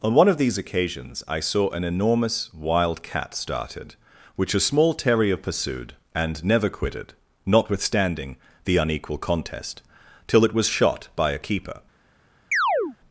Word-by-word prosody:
On 110 +2 +1
one 180 - +9
of 190 -6 +4
these 125 -6 +2
occasions 90 -2 -4
I 80 +2 -3
saw 100 +6 +1
an 85 +1 -5
enormous 115 +6 0
wild 85 +1 0
cat - - -6
started, - - -6 0.4
which 95 +2 0
a 100 - +2
small 155 +3 +4
terrier 110 -8 +2
pursued 65 -6 -5 0.2
and 80 0 -2
never 105 +1 +3
quitted, - - -7 0.3
notwithstanding 95 - +1 0.3
the 90 - +2
unequal 75 -3 -1
contest, 85 -2 -5 0.4
till 115 0 +6
it 110 - -1
was 110 -1 +3
shot - - +1
by - - +2
a - - -5
keeper. - - -6
95 Hz, 140 wpm, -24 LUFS, 80-115 Hz, 0.4 s, one